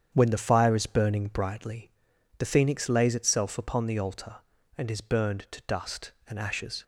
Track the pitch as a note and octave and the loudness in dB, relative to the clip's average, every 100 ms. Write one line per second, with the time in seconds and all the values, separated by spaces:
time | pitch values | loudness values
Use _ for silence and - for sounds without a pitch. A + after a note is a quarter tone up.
0 | _ C3+ A#2 A2 - A#2 A#2 A2 - B2 | _ 4 4 2 4 6 6 4 0 0
1 | G#2+ G#2 G2+ G#2 F#2+ G#2 A#2 A2+ - _ | 2 0 -4 -4 -4 -6 -10 -12 -16 _
2 | _ _ _ _ A#2 C#3+ C#3 C#3 - A#2 | _ _ _ _ 2 2 2 0 0 4
3 | A#2+ A#2 - - G2 - - B2 A2+ A2 | 4 2 0 0 -2 -6 -4 -2 0 -2
4 | G2 - - - _ _ _ - A2+ G#2+ | -2 -6 -14 -18 _ _ _ -8 -6 -6
5 | - A#2 G#2+ G2 - - - F#2 - - | 0 0 0 -4 -10 -16 -6 -6 -6 -12
6 | - _ - G#2 G#2 - A#2+ - | -14 _ -12 -8 -6 -6 -8 -12